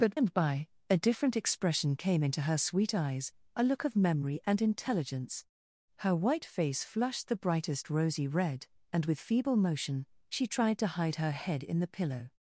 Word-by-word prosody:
But 225 Hz, +1 st, +4 dB
and 235 Hz, -, +2 dB
by 150 Hz, -4 st, +1 dB, 0.2 s
a 190 Hz, -, +7 dB
different 235 Hz, -, +2 dB
expression 160 Hz, -9 st, +2 dB
came 175 Hz, +2 st, +1 dB
into 140 Hz, 0 st, 0 dB
her 155 Hz, +1 st, +1 dB
sweet 195 Hz, +7 st, +2 dB
eyes; 135 Hz, -7 st, -2 dB, 0.2 s
a 235 Hz, -, +1 dB
look 270 Hz, +3 st, +2 dB
of 290 Hz, -, -1 dB
memory 150 Hz, -7 st, +2 dB
and 205 Hz, +1 st, +2 dB
intelligence; 170 Hz, -, -1 dB, 0.5 s
her 190 Hz, -4 st, +2 dB
white 265 Hz, -, +1 dB
face 145 Hz, -7 st, -1 dB
flushed 245 Hz, +3 st, -2 dB
the 235 Hz, -4 st, 0 dB
brightest 165 Hz, -6 st, -1 dB
rosy 155 Hz, -1 st, +1 dB
red, 150 Hz, -3 st, -1 dB, 0.3 s
and 165 Hz, -2 st, +1 dB
with 155 Hz, -3 st, 0 dB
feeble 255 Hz, +3 st, +1 dB
motion 145 Hz, -8 st, +1 dB, 0.2 s
she 255 Hz, -4 st, -1 dB
tried 220 Hz, -4 st, +2 dB
to 185 Hz, -6 st, -1 dB
hide 160 Hz, -1 st, 0 dB
her 155 Hz, -, +1 dB
head 145 Hz, 0 st, -3 dB
in 170 Hz, +3 st, -2 dB
the 175 Hz, -, +1 dB
pillow. 135 Hz, -9 st, -5 dB
170 Hz, 180 wpm, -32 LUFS, 145-215 Hz, 0.5 s, a